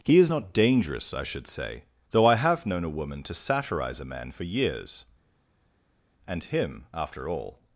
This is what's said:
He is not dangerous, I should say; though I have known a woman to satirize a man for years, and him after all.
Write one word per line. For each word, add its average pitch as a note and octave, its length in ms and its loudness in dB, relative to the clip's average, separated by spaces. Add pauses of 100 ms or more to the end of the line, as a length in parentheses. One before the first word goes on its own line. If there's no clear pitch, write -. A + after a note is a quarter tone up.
He D3+ 140 6
is E3+ 140 6
not A#2+ 240 -4
dangerous, G#2+ 600 2
I C#2 120 -4
should - 220 -8
say; A#1 360 -8 (300)
though A2 120 8
I A#2 120 8
have D#3+ 280 0
known F2+ 200 -2
a D2+ 120 -6
woman C#2+ 280 -8
to E2 100 -8
satirize E2 640 -4
a C2+ 60 -10
man B1+ 260 -10
for - 140 -10
years, F2 640 -4 (1200)
and F2 160 -6
him D#2 480 -6
after D2+ 380 -8
all. A#1+ 300 -8 (160)